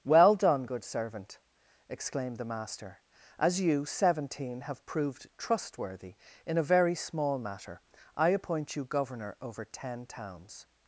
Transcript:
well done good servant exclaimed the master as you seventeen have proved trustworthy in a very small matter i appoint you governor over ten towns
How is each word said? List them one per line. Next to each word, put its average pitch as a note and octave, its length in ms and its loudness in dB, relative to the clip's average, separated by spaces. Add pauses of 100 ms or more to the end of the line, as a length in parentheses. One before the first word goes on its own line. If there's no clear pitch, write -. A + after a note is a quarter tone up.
well E3+ 280 10
done D#3+ 320 4
good A#2+ 220 -6
servant A2 540 -6 (500)
exclaimed B2+ 480 -6
the A#2 80 -6
master A2 560 -8 (360)
as F3+ 220 2
you D3+ 260 2
seventeen C#3+ 760 0
have C3 240 -10
proved C#3+ 420 -4 (100)
trustworthy F#2+ 760 -6 (300)
in E3 120 0
a D#3+ 60 2
very F3 320 4
small D3 420 -2
matter G2 440 -8 (340)
i E3 140 4
appoint E3+ 480 -2
you C#3 80 -4
governor B2+ 560 -4
over A#2 240 -8
ten B2 400 -10
towns G2 600 -14 (200)